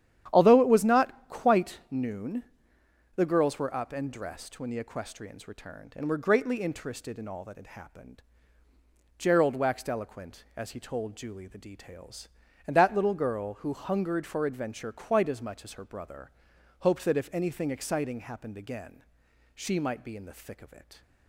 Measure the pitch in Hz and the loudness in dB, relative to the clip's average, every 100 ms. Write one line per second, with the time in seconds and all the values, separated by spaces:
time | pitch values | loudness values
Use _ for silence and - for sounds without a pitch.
0 | _ _ - 175 185 247 254 220 214 247 | _ _ 4 8 10 10 10 6 6 4
1 | 262 - _ - 247 208 180 - _ 131 | 4 -4 _ 0 4 4 2 -12 _ -4
2 | 123 104 113 233 - _ _ _ _ _ | -2 -4 -6 -8 -10 _ _ _ _ _
3 | _ - 170 165 147 - 135 131 120 139 | _ -2 2 4 4 0 -4 -4 -6 -6
4 | 139 120 92 78 - - 127 117 113 123 | -6 -6 -8 -10 -16 -10 -6 -6 -6 -10
5 | 104 - 101 107 - 104 95 - 110 - | -10 -12 -14 -14 -16 -16 -14 -16 -16 -8
6 | 151 156 165 220 262 240 180 - 143 117 | -2 -2 4 4 4 -4 -4 -6 -10 -10
7 | - 113 107 92 101 101 92 - 80 - | -10 -10 -10 -10 -12 -16 -18 -18 -18 -18
8 | - - _ _ _ _ _ _ _ _ | -20 -20 _ _ _ _ _ _ _ _
9 | _ _ 180 175 147 131 135 123 - 117 | _ _ 4 6 6 4 0 0 -4 -4
10 | 104 - 87 - _ - 113 123 - 127 | -6 -12 -16 -18 _ -12 -10 -12 -8 -6
11 | 110 104 117 95 95 101 101 98 - 87 | -6 -10 -12 -12 -14 -16 -18 -18 -16 -18
12 | - - - _ _ _ - 147 190 202 | -16 -18 -18 _ _ _ 2 6 6 4
13 | 202 180 135 110 101 104 147 139 - 196 | 0 0 -2 -2 -6 -6 -6 -6 -2 -2
14 | 175 170 - 156 147 127 113 110 117 - | 0 -4 -4 -2 -2 -2 -8 -8 -12 -12
15 | - 220 170 120 113 98 - - 95 104 | 0 2 2 -2 -6 -10 -14 -16 -12 -12
16 | 85 71 65 _ _ _ _ _ 180 175 | -12 -14 -18 _ _ _ _ _ 2 2
17 | 175 143 135 175 175 - 156 131 - 156 | 2 0 0 -4 -4 -2 -4 -4 -4 -2
18 | 135 120 107 117 113 101 104 120 87 - | -2 -6 -10 -12 -10 -12 -10 -10 -12 -18
19 | _ _ _ _ _ - - 185 143 117 | _ _ _ _ _ -12 -4 -2 -2 -6
20 | 123 107 92 - - - - - - - | -10 -12 -14 -16 -16 -16 -18 -20 -20 -20
21 | _ _ | _ _